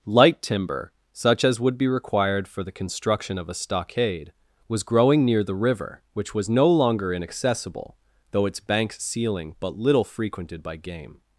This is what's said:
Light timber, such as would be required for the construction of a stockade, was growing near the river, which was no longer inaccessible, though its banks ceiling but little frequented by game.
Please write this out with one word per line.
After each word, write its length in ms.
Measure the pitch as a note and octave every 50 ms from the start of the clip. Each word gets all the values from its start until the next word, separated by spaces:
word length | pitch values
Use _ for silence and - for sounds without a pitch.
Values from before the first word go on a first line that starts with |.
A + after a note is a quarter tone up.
| _
Light 360 | G#2 G#2 A#2+ C3+ E3+ D#3 _
timber, 520 | - - G#2+ G2 F#2+ E2+ C#2 B1 - - _ _ _ _ _
such 300 | - - A#2+ A#2 - -
as 160 | C3 B2 A2
would 180 | A#2+ C3 B2+
be 100 | B2 C3+
required 600 | C3 B2+ B2+ - - - G2+ G2 G2 G2 G2 F#2+
for 160 | - - - F#2+
the 80 | F#2
construction 680 | - - F#2+ F#2 - - - A2 G#2+ G#2 - - G2
of 100 | F#2 E2+
a 60 | - -
stockade, 760 | - - - G2+ F2+ F2 - - B2 A#2+ A2 F2+ D#2+ D2 - _ _ _ _ _ _ _
was 140 | _ A2+ G#2
growing 440 | - - A#2 A#2 A#2+ C3+ D3 D3+ C3+
near 180 | A#2+ A#2 G#2+ G2+
the 100 | G2 F#2+
river, 480 | F#2+ A2 B2 B2 G2 - - - - _ _ _
which 200 | G#2 G2+ - -
was 140 | G#2+ G2 G2+
no 200 | A2+ B2+ C#3+ E3+
longer 440 | F3 D#3+ C3 A#2 A2+ G#2 G2 F#2
inaccessible, 880 | F2+ F2 E2+ - - - - B2+ A#2+ - - F#2+ D#2 - - - - _ _ _ _ _ _ _
though 160 | - G2+ G2+
its 140 | G2 F#2+ -
banks 440 | _ - G#2 G#2+ A2+ G#2+ - - -
ceiling 520 | - - A#2 A#2 A2 G2+ F2+ D#2+ D#2 D#2+ _
but 160 | - F#2 C#2+
little 280 | G2 A2+ C3+ D3 B2+ G#2
frequented 580 | - - - A2+ G2+ - - F2+ E2 F2 E2
by 140 | - D#2+ D#2+
game. 440 | D#2+ - F2+ F2 D#2+ C#2+ A1+ - _ _ _ _